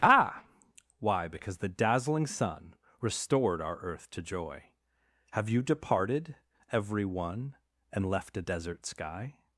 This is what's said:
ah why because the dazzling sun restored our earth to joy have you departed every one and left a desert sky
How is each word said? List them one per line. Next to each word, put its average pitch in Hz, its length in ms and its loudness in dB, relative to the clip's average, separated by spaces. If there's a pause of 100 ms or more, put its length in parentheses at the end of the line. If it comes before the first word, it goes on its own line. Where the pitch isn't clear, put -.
ah 190 440 6 (520)
why 95 300 0
because 87 300 -8
the 98 120 -4
dazzling 127 580 2
sun - 480 -4 (260)
restored 113 600 2
our 80 160 -4
earth 85 340 -8
to - 100 -8
joy 82 420 -8 (680)
have 107 180 -2
you 120 120 4
departed 135 720 0 (360)
every 104 340 0
one 95 500 -4 (360)
and 98 180 0
left 95 280 -2
a 98 40 -4
desert 85 460 -4
sky 92 540 -10 (180)